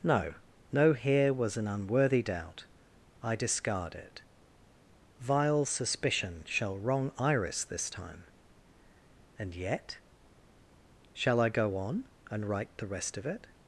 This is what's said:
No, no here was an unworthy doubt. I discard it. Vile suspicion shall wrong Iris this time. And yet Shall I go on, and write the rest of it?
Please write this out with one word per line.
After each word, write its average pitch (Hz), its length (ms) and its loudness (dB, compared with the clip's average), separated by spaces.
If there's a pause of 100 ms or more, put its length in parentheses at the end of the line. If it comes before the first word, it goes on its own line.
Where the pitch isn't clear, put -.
No, 101 320 2 (360)
no 151 220 6
here 139 400 4
was 120 240 0
an 107 100 -2
unworthy 117 540 2
doubt. 85 440 -6 (560)
I 113 140 0
discard 104 600 -2
it. - 260 -16 (1000)
Vile 147 460 4
suspicion 95 800 -2
shall 98 300 -2
wrong 135 420 0
Iris 127 440 0
this - 280 -6
time. 87 380 -12 (1080)
And 92 180 -8
yet 92 440 -6 (1200)
Shall 120 220 4
I 113 80 4
go 107 260 0
on, 113 300 -4 (260)
and 107 180 -4
write 104 280 -4
the 110 100 -8
rest 95 300 -6
of 104 100 -8
it? 196 220 -8 (200)